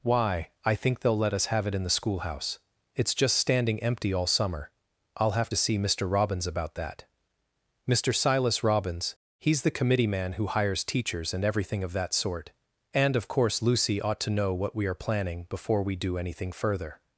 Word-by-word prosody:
"Why, 110 -9 +1 0.2
I 110 - +4
think 125 +2 -1
they'll 115 -4 +3
let 105 -1 +1
us 100 -1 +2
have 110 -2 0
it 100 - -2
in 95 - -2
the 90 - -5
schoolhouse. 95 0 -1 0.4
It's - - +2
just - - +4
standing 120 -4 +2
empty 115 -4 -1
all 90 -1 -1
summer. 90 -5 +1 0.5
I'll 110 0 +2
have 115 +2 -1
to - - -3
see 110 - +3
Mister 100 -1 +1
Robbins 100 -2 +1
about 90 - -5
that, - - -8 0.8
Mister 125 +1 +3
Silas 130 0 +3
Robbins. 100 -6 0 0.2
He's 155 -3 +2
the 160 - +1
committee 125 -3 +3
man 95 -2 -2
who 105 +1 -3
hires 100 -1 0
teachers, 85 -10 -2
and 95 +2 -4
everything 105 -1 -1
of 90 -2 -6
that 95 -3 -3
sort. 85 -3 -1 0.4
And, 135 0 +3
of 110 -5 -1
course, 115 -6 +2
Lucy 110 -3 +3
ought 105 0 -2
to - - -1
know 100 -2 0
what 95 +4 -3
we 105 -2 -1
are 90 - -2
planning 90 -5 -4
before 100 +3 -1
we 100 0 -3
do 90 -1 -3
anything 90 +1 -6
further. 95 -5 -4
105 Hz, 195 wpm, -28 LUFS, 95-115 Hz, 0.8 s, I